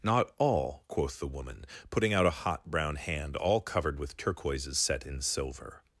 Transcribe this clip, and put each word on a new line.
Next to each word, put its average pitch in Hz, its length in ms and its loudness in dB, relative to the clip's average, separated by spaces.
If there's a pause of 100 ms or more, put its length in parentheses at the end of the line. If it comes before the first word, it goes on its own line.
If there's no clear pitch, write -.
"Not 113 340 4
all," 80 500 2
quoth 69 320 0
the 73 80 -4
woman, 64 380 -8 (240)
putting 107 240 2
out 92 120 6
a 87 60 6
hot - 380 -4
brown 78 260 0
hand 73 400 -4
all 104 260 4
covered 78 380 -2
with 71 180 -8
turquoises 69 640 -2
set - 260 0
in 69 160 -6
silver. - 640 -6 (160)